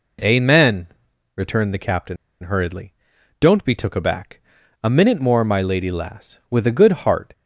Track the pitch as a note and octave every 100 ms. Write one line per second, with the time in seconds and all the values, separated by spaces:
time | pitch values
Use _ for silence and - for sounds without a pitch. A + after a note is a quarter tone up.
0 | _ - G2+ B2 B2 D#3 C3+ G2 F2 _
1 | _ _ _ - F#2 A2+ G#2 G2 - F2+
2 | - F2+ _ _ E2+ G2 F2 F2+ - _
3 | _ _ _ _ D#3 G3+ C3+ A#2+ G2 G2
4 | E2+ F2 - - _ _ _ _ A2+ C3+
5 | G#3+ G3+ B2+ A#2+ A2 G2 F#2+ F#2+ F2+ F2
6 | - - - - _ A#2+ A#2 A#2+ G#3+ F3
7 | - F#2 - _